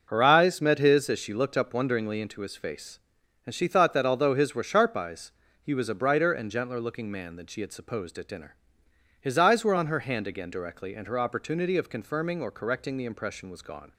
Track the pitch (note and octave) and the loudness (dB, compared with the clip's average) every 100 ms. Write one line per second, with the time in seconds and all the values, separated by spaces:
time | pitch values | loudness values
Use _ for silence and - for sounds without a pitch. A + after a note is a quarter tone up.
0 | - A2+ C3 D#3+ F3+ F3 D3+ D3 C#3+ C#3+ | -2 4 8 8 6 2 2 6 6 6
1 | C3+ A2 - G#2 C3+ C#3+ A#2+ A#2+ C3 A#2 | 4 -4 -4 -2 0 0 -2 -2 0 0
2 | G#2+ G#2+ G#2 - G2 - E2+ D2 - - | -2 -4 -6 -8 -10 -8 -10 -10 -14 -20
3 | _ _ _ _ - - F3 G3 E3 D3 | _ _ _ _ -12 -4 2 4 4 4
4 | B2+ B2+ C#3+ C3 C#3+ A#2+ - G3+ A3+ G#2+ | 2 2 2 2 0 -2 2 2 2 0
5 | F2 E2 - _ _ _ - C3+ A2 G2 | -8 -10 -18 _ _ _ -4 -2 -2 0
6 | C3 D3 E3+ C3+ G#2+ A#2 B2 B2 A#2 A#2 | 2 4 2 0 -4 -4 -4 -6 -6 -6
7 | A2 G2 F2 E2+ D#2+ - G2 - - A#2 | -8 -8 -10 -12 -12 -8 -8 -10 -8 -6
8 | F2 - - F#2 D2 _ _ _ _ _ | -6 -12 -10 -12 -12 _ _ _ _ _
9 | _ _ C#3 C3 F3+ A3+ A3 F#3 D#3 D#3 | _ _ -2 4 6 6 4 2 0 -4
10 | C3+ A#2+ G2 F#2+ F2 F#2 F2 - F#2+ A2 | -2 -4 -4 -8 -8 -8 -8 -10 -10 -10
11 | G2 B2 B2 A#2+ - D#3+ F3+ F3+ - A#2 | -6 -4 -2 -4 -4 -2 0 0 -2 -8
12 | - D3+ E3+ F3 A2+ - A2 C3 - C3+ | -6 -4 -4 -4 -6 -6 -4 -4 -4 -6
13 | A#2+ G#2 G#2+ - F#2+ F2 - D2+ D2 | -6 -6 -8 -8 -14 -14 -14 -14 -14